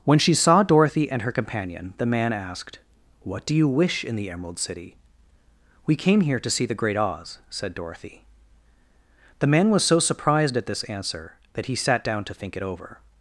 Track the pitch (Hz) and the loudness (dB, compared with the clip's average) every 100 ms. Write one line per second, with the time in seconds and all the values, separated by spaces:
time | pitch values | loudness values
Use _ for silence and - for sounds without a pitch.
0 | - 151 - 156 - 175 196 156 151 156 | 4 4 4 4 6 6 6 4 4 2
1 | 147 127 113 - 107 110 92 82 92 90 | -2 -2 -4 -4 -4 -6 -6 -10 -12 -4
2 | 120 120 113 107 92 90 - - _ _ | -2 0 0 -2 -6 -12 -14 -20 _ _
3 | _ _ 95 98 - 156 151 131 175 - | _ _ -10 -8 0 2 4 4 0 -2
4 | - 110 98 87 87 87 - 87 92 - | -6 -6 -6 -8 -10 -8 -8 -8 -12 -20
5 | _ _ _ _ _ _ _ _ - 156 | _ _ _ _ _ _ _ _ -2 2
6 | 185 208 156 123 120 - 123 107 110 101 | 4 4 4 0 -2 -2 -2 0 0 0
7 | 104 80 85 - _ - 98 87 85 85 | -2 -4 -12 -20 _ -10 -10 -8 -12 -12
8 | - - _ - _ _ _ _ _ _ | -16 -18 _ -20 _ _ _ _ _ _
9 | _ _ _ _ 143 151 208 202 - 170 | _ _ _ _ 2 4 4 4 4 2
10 | - - - 151 151 123 104 101 - 101 | 2 0 2 2 2 0 -4 -8 -6 -8
11 | 95 82 80 _ _ - 120 123 - 120 | -8 -10 -14 _ _ -8 -6 -4 0 0
12 | - 107 98 101 98 95 95 90 90 - | 0 -4 -6 -10 -10 -6 -6 -8 -12 -20
13 | _ _ | _ _